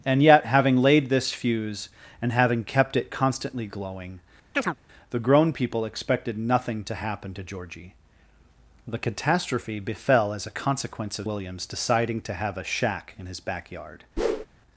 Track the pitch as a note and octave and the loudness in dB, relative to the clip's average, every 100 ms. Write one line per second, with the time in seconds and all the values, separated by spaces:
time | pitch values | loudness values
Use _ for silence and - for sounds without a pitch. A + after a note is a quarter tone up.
0 | C3+ C3 D#3 D3+ A2 C3+ C3+ B2+ C3+ D3+ | 2 6 8 8 8 4 4 4 6 4
1 | B2+ C3 - - B2 A2+ G#2+ G2+ - - | 4 0 0 -4 -2 -2 -4 -10 -14 -20
2 | - - A#2+ A#2+ B2 A#2 G#2 C3+ C3+ B2+ | -20 -6 4 6 6 4 2 2 4 2
3 | - - C3+ - - B2 A2 G2+ F#2+ F#2+ | -2 0 0 0 -6 -6 -8 -6 -8 -8
4 | F2+ F#2 _ - _ - - - _ - | -12 -14 _ -20 _ -4 -4 -6 _ -20
5 | _ A#2+ A2+ D3 E3 - A#2+ A2+ A2 - | _ -2 6 6 6 0 -2 -2 -4 -8
6 | - B2+ - A2 A2+ B2 - A2 G2 G#2 | -2 -2 -2 -4 0 0 0 -8 -6 -6
7 | G#2+ G2+ G2 F#2 F#2 G2 F2 E2 F2 _ | -6 -8 -10 -12 -12 -12 -12 -16 -18 _
8 | _ _ _ _ _ _ _ _ - G#2+ | _ _ _ _ _ _ _ _ -10 -6
9 | B2 G#2 - F3+ - B2 - G#2+ G2 G2+ | -6 -4 -2 -2 -2 -6 -6 -8 -8 -6
10 | - B2+ G#2 G#2 G#2 - C#3 C3+ - - | 2 2 2 -6 -10 -6 -4 -4 -6 -8
11 | G#2 - G2+ G#2 F#2 F#2 - - - A#2 | -8 -6 -6 -6 -8 -10 -12 -8 0 0
12 | A#2 A2+ - F2+ G#2 F#2+ F2+ - A#2 F2+ | 0 -4 -6 -6 -6 -6 -8 -2 -2 -4
13 | - - F#2 F#2 - F2+ - E2+ D#2 D2+ | -10 -16 -14 -12 -10 -10 -10 -14 -14 -18
14 | - - - - - _ _ | -10 -4 -4 -4 -10 _ _